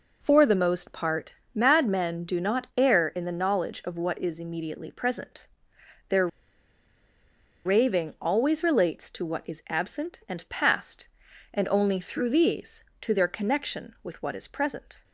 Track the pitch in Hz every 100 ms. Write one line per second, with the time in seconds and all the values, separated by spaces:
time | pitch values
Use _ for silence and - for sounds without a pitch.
0 | _ _ - 294 277 190 180 180 - -
1 | 165 160 - - _ 208 247 311 247 190
2 | 170 170 170 175 185 254 - - 269 190
3 | 160 180 175 170 185 202 160 - - 170
4 | 175 - 175 165 170 165 160 151 - -
5 | 247 247 - - - _ _ _ - -
6 | _ 190 180 _ _ _ _ _ _ _
7 | _ _ _ _ _ _ 180 208 254 190
8 | 160 - 165 208 277 311 339 269 175 -
9 | - - 165 160 - 156 - 160 190 -
10 | 330 - - 180 - - 285 - - -
11 | - _ _ - - - 190 202 202 190
12 | - - 240 294 311 151 - - _ _
13 | - 196 180 - 208 285 - - - -
14 | - - 143 98 - - 277 - _ -
15 | _